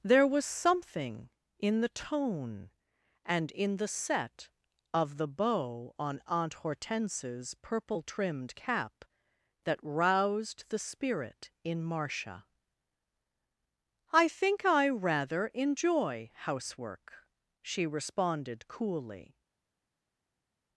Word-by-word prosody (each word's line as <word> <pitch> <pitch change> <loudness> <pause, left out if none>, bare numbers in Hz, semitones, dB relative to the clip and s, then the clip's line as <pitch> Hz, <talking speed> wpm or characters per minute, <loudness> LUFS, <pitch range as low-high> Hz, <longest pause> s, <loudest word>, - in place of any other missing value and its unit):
There 255 +7 +9
was 280 0 +3
something 170 - 0 0.3
in 210 +2 +3
the 235 - +2
tone, 150 - -4 0.5
and 170 -3 0
in 200 0 0
the 210 +1 -1
set - - -2 0.5
of 155 -3 +1
the 155 0 0
bow 140 - -1
on 145 -1 -3
Aunt 170 -2 0
Hortense's 150 - -4
purple 225 -5 -3
trimmed 150 - -4
cap - - -3 0.6
that - - 0
roused 190 +7 +2
the 220 - -1
spirit 250 +2 -4
in 165 0 -3
Marcia. 165 -2 -4 1.6
"I 330 +1 +9
think 390 +5 +1
I 290 -6 +7
rather 180 - +1
enjoy 270 - +1
housework," 125 - -7 0.5
she 180 - -1
responded 150 - -2
coolly. 155 - -6
175 Hz, 100 wpm, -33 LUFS, 145-225 Hz, 1.6 s, There